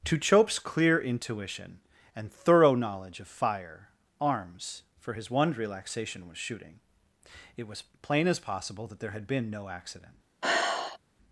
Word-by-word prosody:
To 165 - +2
Chope's 205 +8 +6
clear 165 +1 +3
intuition, 115 -6 -6 0.4
and 110 -2 -11
thorough 165 -4 +7
knowledge 100 -7 -4
of - - -16
fire, - - -4 0.3
arms, 110 -12 -3 0.2
for 120 - -9
his 115 0 -10
one 145 +6 +3
relaxation 100 - -7
was 80 - -17
shooting, - - -9 0.8
it 120 -2 -9
was 105 -1 -11 0.2
plain 145 +4 +2
as 175 -2 +2
possible 105 +3 -8
that 105 -3 -18
there 115 -2 -7
had 105 -1 -11
been 130 -5 -2
no 105 -2 -9
accident. 90 -2 -13
115 Hz, 145 wpm, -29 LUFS, 100-145 Hz, 0.8 s, thorough